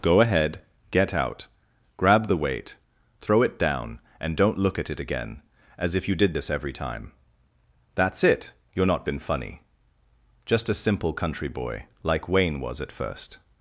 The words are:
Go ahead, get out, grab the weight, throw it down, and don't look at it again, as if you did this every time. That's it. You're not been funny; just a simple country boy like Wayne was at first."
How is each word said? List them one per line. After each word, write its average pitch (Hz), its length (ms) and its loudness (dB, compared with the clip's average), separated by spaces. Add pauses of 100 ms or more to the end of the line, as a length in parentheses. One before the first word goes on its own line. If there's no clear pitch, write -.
Go 85 200 6
ahead, 82 380 2 (300)
get 95 240 2
out, 65 340 -4 (500)
grab 104 300 4
the 95 100 2
weight, 67 380 -4 (440)
throw 107 220 4
it - 160 -2
down, 62 400 -2 (220)
and 80 160 -4
don't 95 220 2
look 95 200 0
at 82 120 -6
it 76 100 -6
again, 60 420 -6 (340)
as 87 180 -2
if 92 140 0
you 98 60 0
did 90 200 2
this 73 180 -2
every 71 220 -4
time. 58 400 -8 (840)
That's 92 280 2
it. - 280 4 (240)
You're 92 100 2
not 90 220 0
been 71 120 -4
funny; 65 440 -6 (840)
just - 240 0
a 104 60 2
simple 87 400 0
country 78 340 -4
boy 60 360 -8 (180)
like 80 260 0
Wayne 87 320 2
was 64 180 -6
at - 120 -8
first." - 480 -10 (220)